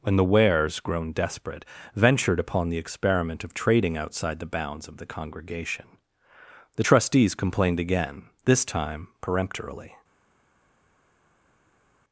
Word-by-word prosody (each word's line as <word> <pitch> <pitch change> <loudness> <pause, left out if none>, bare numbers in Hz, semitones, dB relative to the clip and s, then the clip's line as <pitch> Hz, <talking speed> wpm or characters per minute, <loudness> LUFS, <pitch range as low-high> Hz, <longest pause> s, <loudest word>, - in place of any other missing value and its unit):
When 100 - 0
the 95 -1 +5
Wares, 95 -6 +4
grown 80 -1 -4
desperate, - - -5 0.3
ventured 115 -5 +4
upon 90 -3 -1
the 85 0 -3
experiment 85 -1 -2
of - - -12
trading 95 -8 +2
outside 80 +1 -5
the 85 - -9
bounds 80 -1 -7
of - - -18
the - - -13
congregation, 85 -2 -8 0.9
the - - 0
trustees 115 -10 +5
complained 90 -2 0
again, 85 -5 -3 0.2
this 130 0 +5
time 80 +2 -6
peremptorily. 95 +1 -5
85 Hz, 120 wpm, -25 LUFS, 80-95 Hz, 0.9 s, the